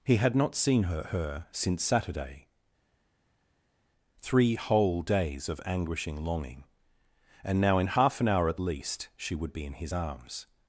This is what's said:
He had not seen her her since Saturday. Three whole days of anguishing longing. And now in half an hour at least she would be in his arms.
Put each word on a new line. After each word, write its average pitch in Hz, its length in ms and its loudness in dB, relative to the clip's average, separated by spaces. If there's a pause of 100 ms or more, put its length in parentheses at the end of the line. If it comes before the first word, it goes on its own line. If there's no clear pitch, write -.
He 127 120 4
had 117 200 2
not 139 200 2
seen 127 280 4
her 87 200 -2
her 80 480 -4
since 90 320 -2
Saturday. 76 640 -2 (1700)
Three 123 320 4
whole 101 480 2
days 80 480 -2
of 80 160 -4
anguishing 80 580 -4
longing. 71 400 -6 (800)
And 95 160 0
now 98 180 4
in 95 200 0
half 135 240 2
an 117 80 2
hour 90 200 4
at 82 120 -2
least 87 580 -6
she - 180 -6
would 78 180 -4
be 76 120 -8
in 71 100 -8
his 82 200 -6
arms. 76 540 -6 (220)